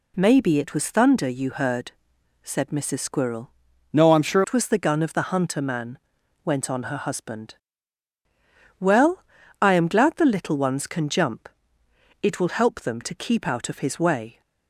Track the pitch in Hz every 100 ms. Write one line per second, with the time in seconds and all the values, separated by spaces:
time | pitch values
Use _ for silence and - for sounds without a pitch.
0 | _ - 196 269 190 147 143 151 - 214
1 | 254 262 131 127 131 - 135 123 - _
2 | _ _ _ _ - - 135 147 - 135
3 | - - 123 113 120 _ _ _ _ 156
4 | 160 156 147 196 190 247 - 208 165 151
5 | 160 - - 185 175 160 139 123 117 120
6 | _ _ _ _ 180 139 - 131 117 143
7 | - 135 - 110 110 _ _ _ _ _
8 | _ _ _ _ _ _ _ _ 190 214
9 | 302 370 _ _ _ _ 202 180 165 202
10 | 285 - 302 190 - 147 135 135 - -
11 | 147 190 151 - - _ _ _ _ _
12 | _ _ 202 - 175 - 233 - - 117
13 | - 175 - 233 147 120 - - 139 -
14 | 170 135 110 _ _ _